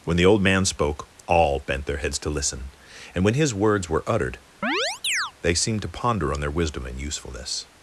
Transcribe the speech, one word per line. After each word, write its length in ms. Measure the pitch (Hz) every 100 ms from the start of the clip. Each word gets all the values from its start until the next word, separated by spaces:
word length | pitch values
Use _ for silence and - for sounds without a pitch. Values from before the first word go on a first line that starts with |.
When 140 | - 85
the 80 |
old 160 | 90 107
man 240 | 95 95
spoke, 440 | 95 - 73 73 - - -
all 320 | 85 78 69
bent 260 | - 67
their 120 | 67 71
heads 200 | 73 71
to 120 | -
listen; 400 | 73 67 65 65 - - - -
and 100 | 87
when 120 | 95
his 180 | 123 156
words 340 | 101 107 104 85
were 160 | 80 -
uttered, 320 | 113 64 - - - 220 349 587 831 - - - -
they 100 | 85
seemed 300 | 87 - 110
to 60 | 87
ponder 440 | - 120 107 71
on 80 | 71
their 80 | 73
wisdom 380 | 78 80 65 64
and 120 | 64
usefulness. 680 | 71 - - 62 - - - -